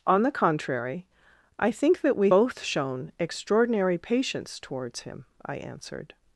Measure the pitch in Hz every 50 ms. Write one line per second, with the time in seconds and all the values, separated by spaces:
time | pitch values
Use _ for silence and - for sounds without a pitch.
0 | _ - 185 196 226 277 - - 214 170 156 151 - - 135 120 120 127 135 180
1 | - _ _ _ _ _ _ _ _ _ _ - - 208 226 - 285 302 359 -
2 | - 294 - - 202 196 185 190 233 254 - - - - - 165 139 135 127 127
3 | 147 156 _ - 175 160 - - - - 202 220 240 240 233 208 190 185 180 170
4 | - - 240 254 254 - - 135 - - - - - - 135 131 127 120 - -
5 | - 120 - - 123 _ _ _ - - 139 - - - 123 139 - - - -
6 | - - - _ _ _ _